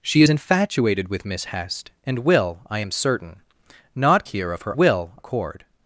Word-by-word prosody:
"She 155 0 +6
infatuated 140 - +1
with 95 -1 -6
Miss 95 -3 -5
Hest 90 -1 -7
and 130 -3 -3
will, 120 - +2
I 105 0 -4
am 100 -2 -5
certain, 115 - -2 0.5
not - - +4
here 90 -3 -5
of 85 - -9
her - - -6
will 85 -2 +2
accord." - - -8
100 Hz, 165 wpm, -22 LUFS, 90-135 Hz, 0.5 s, She